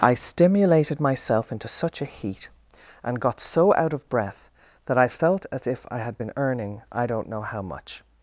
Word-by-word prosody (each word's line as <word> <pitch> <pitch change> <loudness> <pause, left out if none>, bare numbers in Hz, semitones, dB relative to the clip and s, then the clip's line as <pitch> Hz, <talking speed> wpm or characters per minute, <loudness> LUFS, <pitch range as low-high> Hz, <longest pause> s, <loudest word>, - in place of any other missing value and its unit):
I 125 +1 +7
stimulated 170 - +4
myself 130 -6 +3
into 110 - -7
such 165 -2 -1
a - - -3
heat, 105 -8 -10 0.5
and 120 0 -4
got 125 -3 -1
so 170 +5 +4
out 160 -1 +1
of 145 0 -8
breath, 105 - -4 0.4
that 130 - 0
I 125 0 +6
felt 175 +9 0
as 130 -1 -6
if 125 0 -4
I 120 - -5
had 115 +1 -8
been 115 -3 -8
earning 115 -6 -3
I 120 0 -2
don't 115 -3 -5
know 110 -1 -7
how 105 -1 -7
much. 95 -3 -10
125 Hz, 195 wpm, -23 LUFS, 115-150 Hz, 0.5 s, I